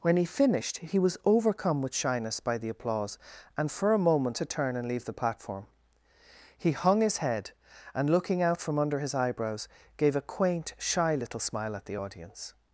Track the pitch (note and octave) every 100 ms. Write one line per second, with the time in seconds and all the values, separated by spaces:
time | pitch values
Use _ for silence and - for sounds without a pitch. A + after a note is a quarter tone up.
0 | E3+ F3 F3 - C#4 C#3+ - - D#3+ G3
1 | F#3 - - A3+ A3 G3+ F#3 C#3+ C3+ -
2 | C#3 B2 A2+ - - A#2 A2 A2 A#2+ A2
3 | G#2 - - - - - D3+ - G3+ A3
4 | E3+ D3+ B2+ A#2 - - C3+ B2 A#2+ B2
5 | A#2 - A#2 A2 - G2 G#2+ _ _ _
6 | _ _ - - - _ F3 C#3 F3+ G#3
7 | A3 - C#3+ A2 - _ _ - - -
8 | C#3+ F3 F3+ F3+ E3+ E3+ - D3 D3 C#3+
9 | C#3+ C3+ B2+ A#2+ A2 G#2+ - - - -
10 | D3 C#3 - - F#3 E3+ D#3 - - F#3
11 | E3 D3+ A#2 A2+ - A2 G#2+ G2+ - G2+
12 | G2 G2 E2+ - - _ _